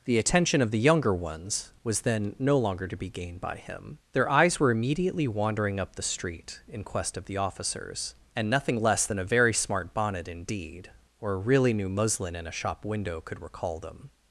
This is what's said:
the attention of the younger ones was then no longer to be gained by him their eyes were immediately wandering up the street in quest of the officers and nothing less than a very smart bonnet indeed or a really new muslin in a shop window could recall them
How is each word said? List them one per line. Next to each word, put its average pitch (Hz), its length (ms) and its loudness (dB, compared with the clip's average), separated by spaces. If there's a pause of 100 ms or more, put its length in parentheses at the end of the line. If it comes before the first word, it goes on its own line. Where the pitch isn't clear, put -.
the 120 120 4
attention 165 460 4
of 107 80 2
the 113 80 0
younger 127 340 4
ones 85 600 -6 (100)
was 110 180 0
then 107 380 0
no 139 180 2
longer 95 300 0
to 90 100 -8
be 92 120 -8
gained 87 300 -10
by - 180 -6
him 95 420 -12 (140)
their 135 160 2
eyes 156 300 4
were 139 120 6
immediately 151 560 0
wandering 104 520 0
up 92 160 -4
the 95 60 -8
street - 680 -6
in 107 160 -10
quest - 340 -4
of - 80 -8
the 98 120 -6
officers - 800 -4 (200)
and 110 140 0
nothing 131 320 2
less 107 240 4
than 101 140 -2
a 92 60 -2
very 117 280 4
smart - 400 -2
bonnet 98 340 -2
indeed 87 640 -8 (300)
or 104 140 -2
a 95 140 -2
really 131 240 6
new 101 180 0
muslin 98 460 0
in 82 120 -6
a 80 40 -8
shop - 320 -4
window 98 380 -4
could 98 220 -12
recall 82 360 -6
them 80 320 -14 (200)